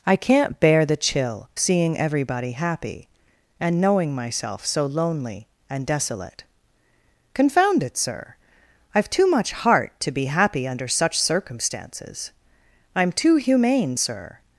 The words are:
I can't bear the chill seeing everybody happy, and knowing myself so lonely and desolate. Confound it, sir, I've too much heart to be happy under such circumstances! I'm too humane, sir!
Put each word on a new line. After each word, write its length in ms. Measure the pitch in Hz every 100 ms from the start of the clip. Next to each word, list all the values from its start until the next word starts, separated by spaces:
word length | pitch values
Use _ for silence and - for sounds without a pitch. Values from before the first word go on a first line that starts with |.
I 100 | -
can't 440 | 190 - 269 285 -
bear 260 | 160 160
the 120 | 151 151
chill 520 | - 147 123 107 - -
seeing 360 | - 180 165 165
everybody 560 | 156 147 131 123 123
happy, 560 | 123 170 165 110 - - _ _ _ _ _
and 200 | 170 170
knowing 340 | 190 202 160
myself 520 | 135 120 - 113 98 -
so 180 | 160
lonely 640 | 139 147 170 160 120 101 - _ _
and 160 | 135 131
desolate. 580 | 147 - 110 87 - - _ _ _ _ _ _ _ _
Confound 500 | - 277 359 392 349
it, 120 | 131 -
sir, 380 | - 107 - - _ _ _ _ _ 208
I've 140 | 208
too 200 | - 381
much 220 | 294 -
heart 400 | - 226 180 - _
to 100 | -
be 160 | 135 135
happy 400 | 156 202 143 127
under 220 | 127 127
such 320 | - 165 -
circumstances! 1120 | - 170 - 120 - 110 - - - - - _ _ _ _ _ _ 185
I'm 160 | 180
too 240 | - 320 320
humane, 600 | 254 262 240 269 151
sir! 440 | 123 - 104 82 - _